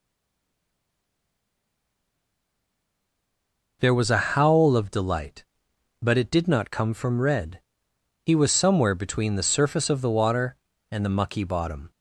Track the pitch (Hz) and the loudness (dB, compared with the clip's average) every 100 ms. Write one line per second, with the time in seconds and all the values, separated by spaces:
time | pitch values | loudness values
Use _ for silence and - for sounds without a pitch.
0 | _ _ _ _ _ _ _ _ _ _ | _ _ _ _ _ _ _ _ _ _
1 | _ _ _ _ _ _ _ _ _ _ | _ _ _ _ _ _ _ _ _ _
2 | _ _ _ _ _ _ _ _ _ _ | _ _ _ _ _ _ _ _ _ _
3 | _ _ _ _ _ _ _ _ 127 123 | _ _ _ _ _ _ _ _ 0 2
4 | 113 123 - 139 151 160 160 120 101 107 | 2 0 0 2 4 4 4 2 0 -4
5 | 92 82 76 - _ _ _ _ _ _ | -2 -4 -6 -18 _ _ _ _ _ _
6 | 117 120 120 165 170 131 101 - 110 110 | 0 0 0 -2 2 0 -2 -4 -4 -4
7 | 127 120 135 135 82 90 _ _ _ _ | -4 -2 0 -2 -6 -14 _ _ _ _
8 | _ _ - 160 143 - 185 190 110 95 | _ _ 0 2 2 2 2 4 2 0
9 | 98 - 107 98 - - 143 - - 143 | -4 -4 -2 -2 -2 0 0 0 -2 -2
10 | 127 110 110 120 123 - _ _ _ 107 | 0 0 0 0 -4 -8 _ _ _ -4
11 | 101 98 95 110 92 90 82 76 76 _ | -2 0 -2 -4 -4 -4 -4 -8 -14 _